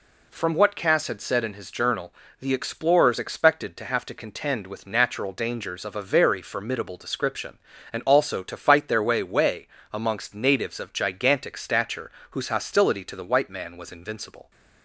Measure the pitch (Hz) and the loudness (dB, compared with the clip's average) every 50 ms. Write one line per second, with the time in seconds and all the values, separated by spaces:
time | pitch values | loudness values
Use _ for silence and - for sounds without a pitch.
0 | _ _ _ _ _ _ - - - 160 160 156 202 196 - - - 165 156 151 | _ _ _ _ _ _ -4 -2 0 0 4 4 4 4 4 0 2 2 2 2
1 | - - 117 101 - - 131 123 113 107 101 104 95 - - - 120 123 117 95 | 2 -4 -8 -8 -4 0 0 0 0 -2 -8 -10 -14 -12 -4 0 0 0 0 0
2 | 87 - _ - - - - _ 131 135 131 131 - - - _ 156 165 175 180 | -4 -10 _ -20 -20 -20 -18 _ -2 -2 -2 -2 -2 -8 -10 _ 2 4 6 8
3 | 151 123 113 - 113 - - - - 160 - _ 113 95 90 - 107 98 131 123 | 6 6 4 2 -4 -6 -4 4 4 4 4 _ -8 -8 -8 -10 -6 -4 -4 -4
4 | - - 117 - - 110 _ - - 147 135 110 92 95 95 - - 98 101 117 | -4 -6 -12 -10 -12 -12 _ -6 -4 -2 -2 -2 -4 -8 -12 -12 -10 -4 2 2
5 | 123 120 - - 104 98 92 - 113 117 120 117 104 95 90 87 - 107 95 107 | 2 2 0 -4 -4 -4 -4 -4 -4 -4 -4 -4 -6 -8 -10 -8 -10 -8 -6 -6
6 | 98 98 135 170 175 131 101 95 87 - - 101 101 113 131 120 107 90 90 90 | -4 2 4 4 4 4 2 0 -6 -8 -8 -6 -4 -4 -4 -4 -4 -6 -8 -12
7 | - - - - 143 139 - - - 71 - _ _ - - - - - - 117 | -8 -10 -4 -2 -2 -2 -2 -4 -12 -12 -14 _ _ -20 -20 -20 -14 -8 -8 -4
8 | - 131 139 147 143 - - 95 92 - - - - - 143 147 143 - 120 113 | 2 6 6 6 6 2 -4 -6 -6 -8 -12 0 4 6 6 6 4 2 2 2
9 | 104 117 117 110 98 87 95 135 160 135 90 82 - _ - - - _ - 107 | 4 4 2 2 0 0 2 2 2 2 0 -2 -12 _ -20 -20 -14 _ -8 -2
10 | 113 113 107 104 - - - 104 117 135 143 120 101 87 - - 101 90 - - | -2 -2 -2 -2 -8 -12 -8 0 2 2 2 2 0 -6 -6 -10 -12 -10 -4 -2
11 | 107 98 95 95 117 127 143 139 - - - - - - 120 113 117 - - 82 | -2 -2 -2 0 2 2 2 2 -2 -12 -12 -12 -6 -2 0 0 0 -2 -6 -10
12 | 82 - - - - _ - 131 123 - 120 107 - - - 202 202 151 107 98 | -10 -14 -18 -20 -20 _ -8 -8 -4 -2 -4 -4 -4 0 2 4 4 4 2 0
13 | 92 - - 92 90 92 120 131 135 - 95 95 87 85 87 87 87 - 90 85 | -4 -10 -10 -10 -4 0 0 0 0 -2 -8 -10 -10 -10 -10 -12 -14 -14 -14 -14
14 | 87 107 110 107 - - - - - _ _ _ _ _ _ _ | -10 -10 -10 -10 -10 -14 -16 -20 -20 _ _ _ _ _ _ _